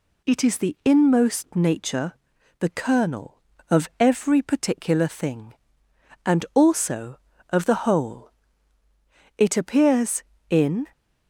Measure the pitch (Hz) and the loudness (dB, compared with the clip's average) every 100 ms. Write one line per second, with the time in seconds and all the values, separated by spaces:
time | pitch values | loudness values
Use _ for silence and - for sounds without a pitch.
0 | _ _ - 247 247 - 190 - 269 285 | _ _ -4 0 0 0 -6 -2 2 4
1 | 294 247 240 - - 180 175 160 - 131 | 6 4 2 -2 -6 0 0 0 -4 -6
2 | 156 _ _ _ _ _ 175 - - 254 | -6 _ _ _ _ _ -6 -4 -2 0
3 | 202 117 - _ _ _ _ 165 151 _ | 0 -6 -12 _ _ _ _ 0 0 _
4 | 247 254 285 285 - 277 - - - 160 | 0 2 0 0 0 -6 -4 -6 -2 -2
5 | 165 - 151 120 110 - _ _ _ _ | -2 -4 -10 -10 -16 -20 _ _ _ _
6 | _ - - 175 - - 311 320 - 113 | _ -10 -2 -2 0 2 4 2 -6 -8
7 | 117 131 _ _ _ 180 180 220 233 180 | -10 -18 _ _ _ -2 0 -2 0 -2
8 | 120 113 - _ _ _ _ _ _ _ | -2 -12 -20 _ _ _ _ _ _ _
9 | _ _ _ - 214 - 185 269 302 247 | _ _ _ -2 -2 0 -2 2 2 2
10 | 233 - _ _ _ 165 147 190 294 _ | -2 -8 _ _ _ 0 0 -2 -8 _
11 | _ _ | _ _